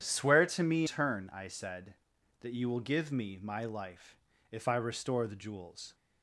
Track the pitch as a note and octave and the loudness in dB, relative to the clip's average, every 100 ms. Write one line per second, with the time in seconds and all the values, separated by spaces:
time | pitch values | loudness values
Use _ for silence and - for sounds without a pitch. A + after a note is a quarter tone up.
0 | - - C#3 D3 F3 - E3 D#3+ D#3+ - | -4 0 8 8 8 2 2 4 2 2
1 | C#3+ G#2+ F#2+ F#2+ F#2+ - G2 F#2 F#2 - | 0 0 -6 -10 -10 -8 -8 -8 -12 -20
2 | _ _ _ _ A#2+ A#2+ B2 A#2+ A2+ D3+ | _ _ _ _ -6 -2 0 0 0 0
3 | D3+ C3+ G#2 F#2+ G#2 G#2 A#2 G#2+ F#2+ F2+ | 0 -2 -4 -6 -6 -4 -4 -6 -8 -12
4 | - - _ _ _ A2+ - A#2+ A#2 - | -20 -20 _ _ _ -4 0 0 0 -4
5 | - B2 A2+ G2+ G#2 G2+ F2 - - - | -2 0 0 -4 -10 -10 -12 -14 -18 -18
6 | _ _ | _ _